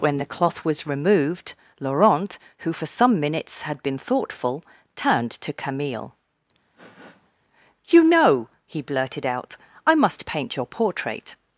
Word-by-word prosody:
When 145 Hz, -2 st, +2 dB
the 140 Hz, -, -3 dB
cloth 170 Hz, +4 st, -2 dB
was 155 Hz, 0 st, -1 dB
removed 155 Hz, +3 st, +1 dB, 0.3 s
Laurent, 185 Hz, +9 st, +2 dB, 0.3 s
who 165 Hz, -, -1 dB
for 160 Hz, -1 st, -7 dB
some 235 Hz, +4 st, +3 dB
minutes 150 Hz, +1 st, -4 dB
had 150 Hz, -1 st, -7 dB
been 135 Hz, -1 st, -3 dB
thoughtful, 150 Hz, -, -3 dB, 0.3 s
turned 120 Hz, 0 st, +1 dB
to 150 Hz, -, -6 dB
Camille. 140 Hz, -5 st, -6 dB, 1.7 s
"You 335 Hz, -2 st, +9 dB
know," 310 Hz, -, +5 dB, 0.2 s
he 155 Hz, -, -7 dB
blurted 130 Hz, 0 st, -4 dB
out, 125 Hz, 0 st, -5 dB, 0.3 s
"I 315 Hz, -, +7 dB
must 310 Hz, -, +2 dB
paint -, -, -4 dB
your -, -, -3 dB
portrait." -, -, -4 dB
150 Hz, 135 wpm, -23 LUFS, 135-195 Hz, 1.7 s, You